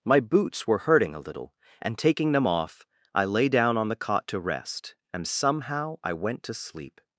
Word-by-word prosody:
My 135 Hz, +2 st, +6 dB
boots 115 Hz, -5 st, +1 dB
were -, -, 0 dB
hurting 75 Hz, -, +6 dB
a 75 Hz, -, -10 dB
little, 70 Hz, -, -12 dB, 0.3 s
and, 115 Hz, -1 st, -4 dB
taking 155 Hz, -1 st, +3 dB
them 140 Hz, -2 st, +3 dB
off, 85 Hz, -2 st, -2 dB, 0.3 s
I 100 Hz, -1 st, +3 dB
lay 110 Hz, +7 st, +2 dB
down 120 Hz, -3 st, +4 dB
on 110 Hz, -1 st, 0 dB
the 115 Hz, -, -4 dB
cot -, -, -2 dB
to -, -, -4 dB
rest, -, -, -6 dB, 0.2 s
and 85 Hz, -2 st, -6 dB
somehow 145 Hz, +2 st, -1 dB
I 85 Hz, -, -3 dB
went 80 Hz, -, -5 dB
to -, -, -7 dB
sleep. 75 Hz, -5 st, -11 dB
115 Hz, 200 wpm, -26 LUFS, 90-140 Hz, 0.3 s, My